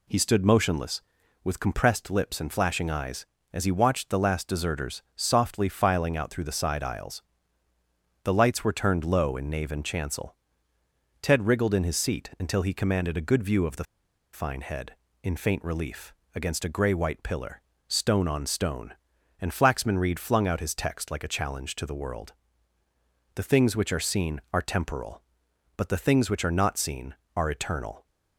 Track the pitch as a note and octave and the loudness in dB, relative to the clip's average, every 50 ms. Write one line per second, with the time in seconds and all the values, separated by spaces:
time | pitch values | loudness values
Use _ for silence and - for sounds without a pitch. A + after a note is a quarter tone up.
0 | _ _ - G2 - - A#2 G2+ F#2 G2+ A2+ A2+ - - E2+ D2 B1 - - - | _ _ -2 -2 2 4 4 4 8 6 6 6 6 2 0 -2 -2 -6 -8 -10
1 | _ _ _ _ _ _ _ _ _ F#2+ F2+ - - G2+ - - - B2 G#2 - | _ _ _ _ _ _ _ _ _ -4 -4 0 -2 -2 0 4 4 4 4 2
2 | _ - F#2 G2+ - _ - - - D2+ - - G2 F2 - - F2 E2 D#2 D2+ | _ -2 0 0 0 _ -4 -6 -6 -4 0 0 0 0 0 0 -2 -2 -2 -2
3 | C2+ C2 B1+ - - _ _ _ _ _ - F#2 E2+ G2 F2+ F2+ A#2 B2+ C3 - | -4 -6 -8 -12 -14 _ _ _ _ _ -6 -2 0 0 4 4 4 4 4 0
4 | - _ G#2+ F#2+ G2 G2 F#2 F2 - - F#2+ E2+ E2+ E2+ D#2 C#2+ C2+ A#1+ - - | -4 _ 0 2 4 2 2 0 -2 -4 -4 -2 0 -2 -2 -2 -6 -8 -8 -12
5 | _ _ _ - - - C3 A#2 A#2+ - - - G2+ F#2+ - - G2+ G2 F#2 F2+ | _ _ _ -6 -2 2 4 4 2 2 -2 -2 -2 -2 2 2 4 4 4 2
6 | E2+ E2 E2 D#2 C#2+ - - - E2 D2+ D2 - - D#2 D2 D2 C2 B1+ A#1+ G1+ | 0 0 -2 -4 -6 -6 -6 -6 -6 -6 -4 -2 -2 -2 -2 -2 -4 -6 -6 -8
7 | G1+ G1+ - - _ _ _ _ _ _ _ _ _ _ _ _ _ _ _ _ | -10 -12 -14 -16 _ _ _ _ _ _ _ _ _ _ _ _ _ _ _ _
8 | _ _ _ _ _ G2 F#2 G2+ A#2 B2 A#2+ - - A2+ G2 - - G2+ F#2 E2+ | _ _ _ _ _ 0 4 6 4 4 4 0 -2 -2 0 2 2 2 2 2
9 | D2+ E2 F2+ F2+ D#2+ C#2+ B1+ C2 C#2 D2 D#2 D#2 D#2 C#2+ D2+ D2 D2+ - - F2 | 2 2 2 4 2 2 0 -4 -4 -4 -4 -4 -4 -4 -4 -6 -4 -4 -4 -4
10 | D2 C#2+ - - - - _ _ _ _ _ _ _ _ _ _ _ _ _ _ | -4 -4 -6 -8 -10 -12 _ _ _ _ _ _ _ _ _ _ _ _ _ _
11 | _ _ _ _ - - C#3+ B2 G2 G#2 B2 A#2+ A#2 A2 G2+ G2 F2 F2 D#2+ - | _ _ _ _ 4 4 4 4 6 2 2 2 4 2 2 2 2 2 0 0
12 | - - G2+ - _ - - _ F#2 - - G2 F2+ F#2+ F#2 - G2+ F#2+ F#2+ F#2 | -2 -2 -2 -4 _ -14 -10 _ -6 -2 0 0 0 0 -2 0 0 2 2 2
13 | F2+ E2+ D#2+ F2 D#2+ - C3 C3 F#2+ G2 G#2 G2+ F2 D2+ - - - _ _ _ | 0 0 -2 -4 0 2 2 2 2 2 2 2 2 0 -2 -6 -10 _ _ _
14 | _ _ _ _ _ _ - - E2 D2 C2+ C2+ - - D#2 C2+ B1 - - _ | _ _ _ _ _ _ -10 -6 -6 -4 -4 -6 -6 -8 -8 -8 -8 -12 -18 _
15 | _ _ _ _ - G2 E2+ - - G#2+ G2 - - E2+ E2 D#2+ D#2+ - - - | _ _ _ _ -4 -4 -4 0 0 0 0 0 -2 -4 -2 -2 -4 -6 -8 -14
16 | - - - _ _ _ _ - D#2 F2 E2 - - F2 - - G2+ G2+ G2 E2+ | -18 -20 -20 _ _ _ _ -6 -4 -4 -4 -2 -4 -4 0 2 2 2 2 2
17 | E2+ D#2+ C#2+ _ - - F2+ C#2 B1 G1+ - - _ _ _ _ _ _ - - | 0 -2 -4 _ -6 -6 -6 -6 -6 -10 -14 -16 _ _ _ _ _ _ -4 0
18 | - - G#2+ G2+ F2+ D#2+ D2 D2 C#2 - - - G2 E2 C2+ B1 A1 G#1+ - _ | 2 2 4 4 2 2 0 -2 -4 -4 -2 -2 -2 -2 -2 -6 -10 -14 -18 _
19 | _ _ _ _ _ _ _ _ F#2+ F2 - - C3+ C3 B2 - - A2+ G2 F#2 | _ _ _ _ _ _ _ _ -6 -6 2 4 4 4 4 4 0 0 2 2
20 | F#2 F#2 F2 - - - A#2+ A2 G#2 F#2 E2+ E2 F2 D2+ - - - - - - | 2 0 0 -4 -2 0 2 2 2 0 -2 -2 -4 -6 -6 -4 -4 -6 -6 -6
21 | - - - D2+ - - - - D#2+ C#2 C#2 C2+ C2 C2+ - - E2+ D2+ D2 C#2+ | -10 -8 -8 -8 -6 -6 -4 -4 -4 -4 -6 -8 -8 -10 -8 -8 -6 -6 -6 -6
22 | C#2 C2 B1 A1 G#1+ - _ _ _ _ _ _ _ _ _ _ _ _ _ _ | -6 -8 -8 -10 -12 -16 _ _ _ _ _ _ _ _ _ _ _ _ _ _
23 | _ _ _ _ _ _ _ - G2 - C#3+ C3+ B2+ A#2 G2 G#2+ F#2+ - F#2 D#2+ | _ _ _ _ _ _ _ -8 0 4 4 6 6 4 2 0 -2 0 -2 -2
24 | - - - - E2+ D#2+ D2+ C#2+ _ _ - F2+ - - - F#2+ E2 - D#2 C2 | -2 0 0 0 0 0 -4 -6 _ _ -2 -2 -2 0 -2 -2 -2 -2 -4 -8
25 | A1 A1 A1 - _ _ _ _ _ _ _ _ _ _ _ - G2 - G2 F2 | -8 -10 -12 -16 _ _ _ _ _ _ _ _ _ _ _ -6 -4 -2 -2 -2
26 | - C#3+ C#3 C3+ A#2 - G#2 - - F2 E2+ F2+ G2 G2+ - - - D#2+ C#2 B1+ | 2 4 4 4 4 2 0 0 0 0 2 2 2 2 0 -2 -6 -6 -6 -8
27 | B1 C2 - _ _ _ _ F2 D#2+ D#2 D2 - - - F2 C#2+ A#1 G#1+ G#1+ - | -10 -14 -16 _ _ _ _ -2 -2 -2 -2 -4 -4 -6 -4 -6 -6 -8 -12 -14
28 | _ _ _ _ _ _ _ | _ _ _ _ _ _ _